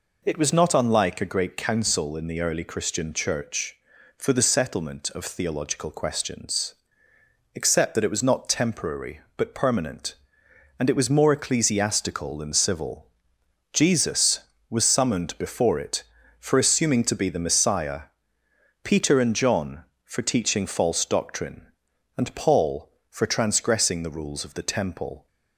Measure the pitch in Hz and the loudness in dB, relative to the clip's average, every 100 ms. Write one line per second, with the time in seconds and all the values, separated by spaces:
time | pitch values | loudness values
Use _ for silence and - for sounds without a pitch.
0 | _ _ - 165 147 165 170 147 120 110 | _ _ -6 0 2 4 6 6 4 4
1 | 92 - 95 98 92 - - 113 107 - | 4 0 -2 0 -2 -2 -2 0 0 0
2 | 73 78 82 82 85 82 82 92 - - | -2 -6 -6 -2 -2 -2 -6 -6 -6 -4
3 | 80 78 - 76 - - - - _ - | -4 -4 -2 -4 -4 -6 -8 -12 _ -20
4 | - _ - 123 120 - 127 95 78 69 | -20 _ 0 2 4 2 0 -4 -6 -8
5 | - 85 - - 85 73 73 - 78 - | -8 -8 -10 -6 -4 -4 -6 -8 -8 -6
6 | 80 - - - - - - _ _ _ | -6 -4 -8 -10 -6 -6 -6 _ _ _
7 | _ _ _ _ _ - - - - 113 | _ _ _ _ _ -4 2 2 2 0
8 | 104 104 131 120 - - 117 - 87 71 | 0 0 2 2 0 -2 -2 -2 -6 -6
9 | 64 - _ - 117 - 131 113 76 62 | -10 -14 _ -4 -4 0 0 2 -2 -8
10 | - - _ _ _ - _ _ 127 127 | -12 -12 _ _ _ -20 _ _ 2 2
11 | 123 147 151 143 - 123 110 104 104 - | 2 4 4 4 0 0 2 2 0 0
12 | - - 73 73 76 78 - 85 69 65 | -4 -6 -8 -8 -2 0 0 -2 -4 -8
13 | _ _ _ _ _ _ _ - 165 165 | _ _ _ _ _ _ _ 2 4 4
14 | - - - - _ _ _ 113 - - | 0 2 0 0 _ _ _ 0 2 2
15 | 131 95 85 - 87 - 120 76 71 - | 2 0 -2 -6 -10 2 2 2 -4 -8
16 | - _ _ _ - 135 127 - 160 123 | -10 _ _ _ 0 2 4 2 2 2
17 | 113 110 95 85 85 - 120 98 76 71 | 2 0 -2 -2 0 2 2 0 -2 -6
18 | - _ _ _ _ _ _ _ - 202 | -12 _ _ _ _ _ _ _ 0 2
19 | - 135 120 107 127 98 71 71 - _ | 4 4 4 2 2 2 0 -10 -20 _
20 | _ - 117 123 104 107 95 - 85 82 | _ -4 0 0 0 -2 -2 0 0 0
21 | - 95 - - 73 - - _ _ _ | 0 -2 -2 -8 -8 -10 -20 _ _ _
22 | _ - 123 - - 135 78 69 - _ | _ -6 -6 -2 2 4 2 -2 -12 _
23 | _ - 110 - 110 - - 110 - 85 | _ -4 -2 0 0 0 0 0 0 -2
24 | 82 76 73 71 - - - - 95 - | -6 -8 -8 -8 -10 -8 -6 -4 -6 -6
25 | 69 69 _ _ _ | -10 -10 _ _ _